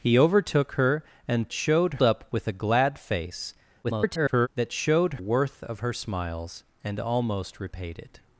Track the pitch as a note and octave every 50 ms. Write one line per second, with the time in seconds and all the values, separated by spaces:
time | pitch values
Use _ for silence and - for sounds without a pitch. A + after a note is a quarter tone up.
0 | - B2 A#2 A#2+ C#3+ E3 F#3+ G#3 F#3 - - D3 C#3 - - - C3 B2+ C#3+ D#3
1 | - - - _ _ - A#2+ A#2 A2+ - - - - - D3+ E3 F3+ F3+ C#3+ A#2
2 | C3+ A2+ A2 - - _ - A2 - A2+ G2 F#2 A2 G#2 A2+ B2 C3 C#3 C#3+ -
3 | - - G#2 F2 D#2+ F2 - - - - - _ _ _ _ _ - A#2 A2+ G#2+
4 | - G3 - E3 D3+ C#3 - B2 A#2+ - _ A#2+ A#2+ - - - - D#3 D#3 E3
5 | F3+ F3 D3+ A2+ F#2 G2+ A#2 C3 C#3 C3+ - - - - A2+ - A#2 A#2+ A#2 -
6 | - A2 G2+ F2+ F2 E2+ E2 E2 E2 E2+ - - _ _ _ _ - G#2 G2+ G2
7 | G#2+ A#2 A#2+ B2 A#2+ A2+ G#2 G2 F#2 - - - G2+ F2+ - F2+ F2+ E2+ E2 -
8 | - - - - _ _ _